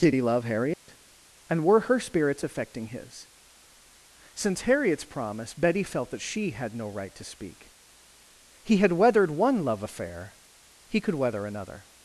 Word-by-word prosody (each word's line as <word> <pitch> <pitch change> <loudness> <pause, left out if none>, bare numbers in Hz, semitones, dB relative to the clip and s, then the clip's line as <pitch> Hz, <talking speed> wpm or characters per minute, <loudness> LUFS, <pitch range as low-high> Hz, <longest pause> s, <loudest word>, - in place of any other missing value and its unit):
Did 160 -6 +6
he 130 - +3
love 120 0 +1
Harriet? 120 +9 -3 0.5
and 165 -2 0
were 220 +4 +8
her 250 +2 +2
spirits 150 - -1
affecting 120 -6 -7
his? 115 +3 -14 1.1
Since 205 +1 -2
Harriet's 260 - +3
promise 110 +2 -8
Betty 175 +3 +2
felt 125 -7 -5
that - - -9
she 210 -4 -3
had 120 -7 -8
no 115 -2 -7
right 100 -2 -10
to - - -15
speak. - - -15 0.9
He 220 -1 +4
had 200 -1 +5
weathered 210 +1 +6
one 215 - +2
love 110 -5 -2
affair, 85 -2 -10 0.5
he 220 - 0
could 210 - -2
weather 120 -8 -2
another. 105 -3 -11
145 Hz, 160 wpm, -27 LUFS, -, 1.1 s, were